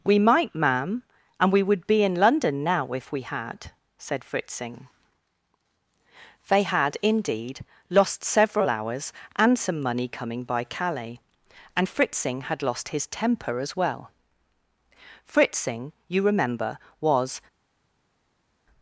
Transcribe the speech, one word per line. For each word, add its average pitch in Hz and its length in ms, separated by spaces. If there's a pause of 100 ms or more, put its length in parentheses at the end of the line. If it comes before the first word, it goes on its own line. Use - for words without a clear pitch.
"We 208 140
might, 233 380
ma'am, 151 480 (360)
and 185 120
we 196 120
would 190 220
be 214 180
in 190 120
London 180 480
now 151 300
if 131 180
we 139 100
had," 117 500 (280)
said 139 240
Fritzing. 123 640 (1600)
They 202 160
had, 165 400
indeed, 135 600 (240)
lost - 360
several 208 440
hours 113 460 (220)
and 240 240
some 165 200
money 123 280
coming 120 360
by 120 200
Calais, 123 560 (580)
and 180 100
Fritzing 139 580
had 156 180
lost 127 280
his 151 180
temper 214 520
as 139 160
well. 156 340 (1160)
Fritzing, 131 680 (160)
you 185 140
remember, 123 580 (220)
was 131 400 (1400)